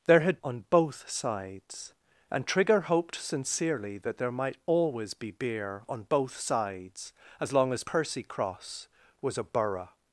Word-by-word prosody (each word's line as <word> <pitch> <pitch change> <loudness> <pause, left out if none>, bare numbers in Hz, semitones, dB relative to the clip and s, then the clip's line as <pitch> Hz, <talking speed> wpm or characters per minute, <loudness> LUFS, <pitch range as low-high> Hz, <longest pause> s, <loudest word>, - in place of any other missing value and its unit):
There 165 0 +11
had 180 -1 +2
on 120 -6 -6
both 165 -5 +4
sides, 95 -6 -5 0.4
and 130 - -2
Trigger 200 +2 +5
hoped 170 +1 +1
sincerely 135 - -1
that - - -5
there 125 -1 -1
might 130 +2 -3
always 155 - +2
be 110 -3 -9
beer 105 -6 -4
on 110 -6 -7
both 135 -4 +1
sides 95 -4 -3 0.3
as - - -3
long 130 -2 +5
as 115 - -3
Percycross - - -3 0.3
was - - -2
a - - -1
borough. 95 -4 -1
130 Hz, 150 wpm, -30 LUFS, 105-160 Hz, 0.4 s, There